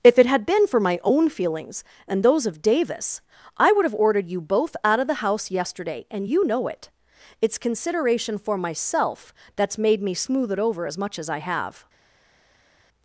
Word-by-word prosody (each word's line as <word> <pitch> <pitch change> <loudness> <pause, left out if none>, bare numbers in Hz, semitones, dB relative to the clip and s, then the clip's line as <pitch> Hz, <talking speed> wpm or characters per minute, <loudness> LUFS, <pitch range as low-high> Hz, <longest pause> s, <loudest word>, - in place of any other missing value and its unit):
If 245 +1 +10
it 250 - +10
had 265 -3 +1
been 410 +2 +5
for 255 -11 +2
my 180 -4 +1
own 315 +4 +4
feelings 170 - -5 0.2
and 195 0 -2
those 265 +1 +5
of 155 -7 -7
Davis, 260 +11 0 0.4
I - - +7
would 405 -3 +4
have 320 - -1
ordered 210 -2 +2
you 180 +1 -6
both 195 - -1
out 215 +1 +4
of 265 - 0
the 310 - -1
house 205 -4 -2
yesterday 180 -3 -5
and 200 -2 -6
you 345 - +2
know - - -1
it. - - -14 0.5
It's 225 0 +1
consideration 235 -3 -1
for 210 0 -3
myself 170 - -3 0.2
that's 205 +2 -1
made 215 -1 +2
me 195 -3 -2
smooth 255 +2 -1
it 195 - -3
over 215 -6 -1
as 165 +7 -7
much 200 -2 -5
as 165 0 -8
I 145 - -3
have. 175 +1 -5
215 Hz, 195 wpm, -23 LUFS, 185-255 Hz, 0.5 s, If